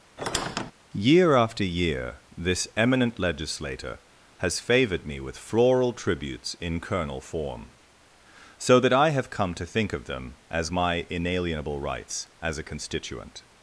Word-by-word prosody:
Year 155 - +7
after 115 -3 +3
year 85 -9 -2 0.2
this 90 +1 0
eminent 120 +1 +3
legislator 85 -4 -4 0.4
has - - 0
favored 120 - +3
me 70 -2 -8
with 65 -1 -11
floral 125 +1 +3
tributes 70 -10 -4
in 85 0 -4
kernel 70 -9 -4
form, - - -8 0.9
so 125 0 +7
that 130 0 +4
I 145 +5 +7
have 130 -3 -2
come 95 -5 -2
to 90 0 -7
think 105 +2 -1
of - - -6
them 65 -1 -9
as 80 +1 -2
my 90 -1 0
inalienable 85 -5 -3
rights 70 -2 -6
as - - -3
a - - -7
constituent. 75 - -9
90 Hz, 135 wpm, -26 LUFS, 80-120 Hz, 0.9 s, Year